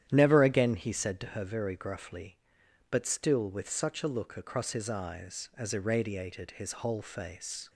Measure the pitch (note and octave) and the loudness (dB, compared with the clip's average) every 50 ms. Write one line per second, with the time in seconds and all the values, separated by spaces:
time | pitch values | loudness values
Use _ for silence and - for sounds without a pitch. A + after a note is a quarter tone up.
0 | _ _ C3+ C#3 C#3+ C#3+ D#3 D3 C3+ C3+ C3 C3+ B2 A#2+ A2+ F#2 - A#2 G2+ - | _ _ 6 8 8 10 10 8 8 8 6 6 4 4 2 0 -2 -4 -4 -2
1 | - A2 F#2+ - A#2+ A2 - A2 G2+ F#2 A2 A2+ G#2 F#2+ F#2 - - G2 G2 - | -2 -4 -4 -4 -8 -8 -6 -6 -6 -4 -4 -2 -2 -2 -4 -6 -6 -8 -8 -8
2 | - - - F2+ F2 F#2+ _ _ _ _ _ _ _ _ _ _ _ _ - B2 | -10 -12 -12 -12 -12 -14 _ _ _ _ _ _ _ _ _ _ _ _ -2 0
3 | - - - - - D#3+ C#3+ A#2+ G#2+ G2 F#2+ G2+ F#2+ - - - - D#3 - - | 0 0 -4 0 4 4 4 4 2 0 -4 -6 -6 -4 -4 -2 -2 -2 -2 -2
4 | - D#3 C3 A#2 G2 - - G#2 - - - B2+ A2+ - - A#2 G#2 A#2 A2 G2 | -4 -2 -2 -2 -4 -6 -10 -12 -12 -4 -4 -4 -4 -2 -4 -4 -4 -2 -4 -4
5 | F#2 E2+ E2+ E2+ F2+ F#2 - - - - _ - A#2+ G2+ A2+ G2+ F#2 A2 A2+ A#2 | -4 -6 -8 -10 -12 -12 -12 -12 -14 -14 _ -8 -6 -4 -4 -2 0 2 2 2
6 | A2 G#2+ G2+ F#2 F#2 F#2 - - F2+ - - - G#2 - - - - A#2 A2+ G#2+ | 2 0 -4 -6 -6 -8 -10 -12 -12 -14 -10 -10 -10 -10 -8 -4 -4 -2 -2 -4
7 | G2+ - - - F#2 E2+ F2 - - - - - - - - | -6 -8 -10 -10 -10 -10 -12 -12 -12 -12 -12 -12 -12 -14 -18